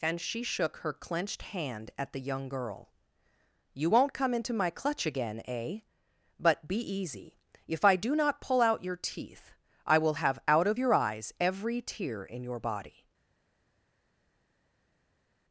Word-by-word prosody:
and 165 +1 0
she 230 +7 -3
shook 160 -9 -1
her 155 -2 -4
clenched 175 +7 -4
hand 130 - -6
at 140 - -5
the 135 - -4
young 135 0 -4
girl. 125 -7 -7 0.8
"You 155 +5 0
won't 260 +7 +6
come 265 -2 0
into 235 0 -1
my 195 -6 +2
clutch 285 - -2
again, 120 -7 -3
eh? 125 - -5 0.6
But 165 -2 +4
be 195 +4 -1
easy; 195 - -6 0.3
if 160 +3 -4
I 195 -2 +9
do 230 +10 0
not 295 -2 +2
pull 255 -2 +2
out 225 -5 +4
your 180 0 -3
teeth, - - -8 0.3
I 155 - +8
will 155 -1 +2
have 135 -2 +1
out 155 +5 +6
of 215 +3 +2
your 255 -3 +4
eyes 110 - +1
every 195 +7 0
tear 120 - -5
in 125 +4 -10
your 125 -1 -6
body. 105 -3 -6
170 Hz, 160 wpm, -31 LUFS, 135-220 Hz, 0.8 s, I